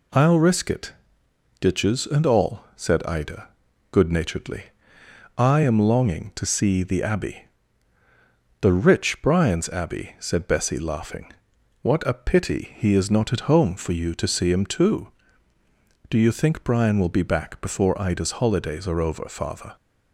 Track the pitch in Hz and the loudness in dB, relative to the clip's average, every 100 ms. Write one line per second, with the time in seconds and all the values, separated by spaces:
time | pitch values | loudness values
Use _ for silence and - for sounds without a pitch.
0 | _ 131 156 170 165 175 - - - - | _ 2 4 6 4 2 -4 -6 -8 -18
1 | _ _ _ _ _ _ 95 - 98 127 | _ _ _ _ _ _ 0 2 0 0
2 | - 143 160 110 87 110 - - - 82 | -2 0 4 4 2 -6 -18 -10 -2 -2
3 | - 82 73 - - _ _ _ _ 101 | 0 -6 -6 -12 -18 _ _ _ _ 2
4 | 87 85 78 - - - - _ _ - | 2 0 -2 -8 -10 -12 -14 _ _ -20
5 | - - - - 123 147 143 110 107 123 | -20 -20 -14 0 2 4 4 4 4 4
6 | 123 82 - - 98 - 104 92 90 92 | 2 -2 -8 -8 -4 0 2 2 0 -2
7 | 107 104 - - _ _ _ _ _ _ | -2 -4 -6 -10 _ _ _ _ _ _
8 | _ _ _ _ _ _ 101 90 143 180 | _ _ _ _ _ _ 2 4 4 2
9 | - - 127 175 147 82 - 90 85 - | 0 -2 0 2 2 0 -4 -6 -6 -8
10 | - - - 87 - 76 - 62 80 76 | -12 -14 -4 -4 -2 -2 -2 -4 -6 -8
11 | - - - - _ _ _ _ - 160 | -10 -14 -16 -20 _ _ _ _ -2 0
12 | - - - 180 - 69 - - 107 98 | -2 -4 0 0 0 -6 -8 -2 2 2
13 | 95 107 110 113 - 160 113 92 - 87 | 2 0 0 -4 2 2 2 -2 -4 -4
14 | 85 82 101 - 87 90 98 - 185 190 | -4 -4 -4 0 0 0 -2 0 0 0
15 | - _ _ _ _ _ _ _ _ _ | -8 _ _ _ _ _ _ _ _ _
16 | - 117 113 - 156 160 - 120 113 104 | -2 2 2 2 -2 -2 -2 0 2 2
17 | 87 95 85 82 - - - - 95 90 | 2 0 0 -2 -2 -10 -8 0 0 0
18 | 95 87 85 - 120 95 - 78 92 85 | -2 -2 -4 -2 0 0 -4 -8 -4 -2
19 | 80 78 - - 73 - - - _ _ | -2 -4 -12 -8 -8 -8 -16 -20 _ _
20 | _ | _